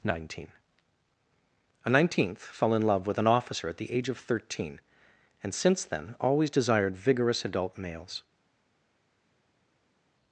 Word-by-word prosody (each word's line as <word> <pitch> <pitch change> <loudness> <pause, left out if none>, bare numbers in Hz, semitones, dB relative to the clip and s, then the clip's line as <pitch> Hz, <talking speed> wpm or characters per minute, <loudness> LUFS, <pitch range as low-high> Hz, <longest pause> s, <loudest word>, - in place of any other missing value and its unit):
Nineteen, 80 -8 -5 1.4
A - - -1
nineteenth 135 - +3
fell 115 - 0
in 110 - +2
love 100 -3 +2
with 100 0 -2
an 110 - +2
officer 120 -7 +2
at 85 - -10
the 110 - -8
age 125 +1 -2
of 125 - -4
thirteen, 70 -8 -5 0.6
and 100 -2 -6
since 185 - +2
then 120 -10 -8
always 145 +4 +2
desired 110 -9 +2
vigorous 120 +2 +1
adult 90 -1 -4
males. 85 -4 -10
110 Hz, 130 wpm, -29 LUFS, 95-125 Hz, 1.4 s, nineteenth